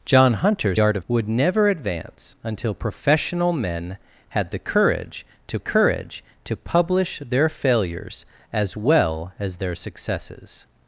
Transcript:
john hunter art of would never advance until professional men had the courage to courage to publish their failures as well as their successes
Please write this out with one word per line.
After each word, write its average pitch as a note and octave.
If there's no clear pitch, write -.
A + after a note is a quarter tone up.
john C3
hunter G#2+
art G#2+
of F#2
would A#2
never F3+
advance A2+
until A2
professional F3
men F2+
had G2
the F#2+
courage F2
to G#2+
courage G2
to A2+
publish F3
their C3+
failures F#2+
as G#2
well F#2+
as F#2+
their F2+
successes -